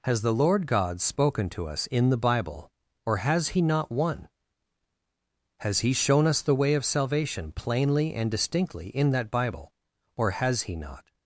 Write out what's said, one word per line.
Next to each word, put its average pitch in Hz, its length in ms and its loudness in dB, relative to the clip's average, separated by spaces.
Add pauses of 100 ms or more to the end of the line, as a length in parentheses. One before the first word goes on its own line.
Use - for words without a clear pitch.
Has 117 200 0
the 113 100 2
Lord 165 320 2
God 92 340 0
spoken 139 520 0
to 85 160 -6
us 76 200 -4
in 127 220 4
the 131 80 4
Bible, 113 540 -2 (340)
or 110 120 0
has 151 320 0
He 185 120 2
not 156 300 2
one 147 380 -2 (1300)
Has 104 220 -2
He 123 120 2
shown 143 320 4
us 160 160 0
the 143 140 2
way 139 180 0
of 147 120 -2
salvation 139 680 -2
plainly 143 640 0
and 113 160 -2
distinctly 107 580 -2
in 143 220 2
that 123 180 -2
Bible, 120 440 -4 (420)
or 110 160 0
has 127 320 0
He 90 120 -6
not 71 360 -12 (140)